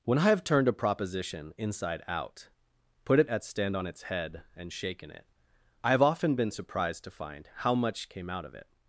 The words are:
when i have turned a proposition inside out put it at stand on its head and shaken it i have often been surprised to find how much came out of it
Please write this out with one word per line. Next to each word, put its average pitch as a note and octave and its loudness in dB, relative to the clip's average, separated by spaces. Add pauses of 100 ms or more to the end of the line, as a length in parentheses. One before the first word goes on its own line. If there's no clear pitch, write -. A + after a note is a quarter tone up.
when B2 4
i D#3+ 4
have G#3 6
turned C#3 6
a A#2+ 6
proposition F#2+ -2
inside G2+ -4
out E2 -6 (560)
put C3+ 6
it D#3 4
at A2 -4
stand G2 -2
on F#2 0
its E2+ -10
head E2 -6 (120)
and F2 -12
shaken F2+ -8
it E2 -18 (600)
i B2 4
have C3 4
often D3+ 4
been A#2 0
surprised F2 -4
to - -12
find D2 -12
how B2 0
much A#2+ -2
came F2 -10
out F2+ -6
of A#1+ -16
it - -16 (220)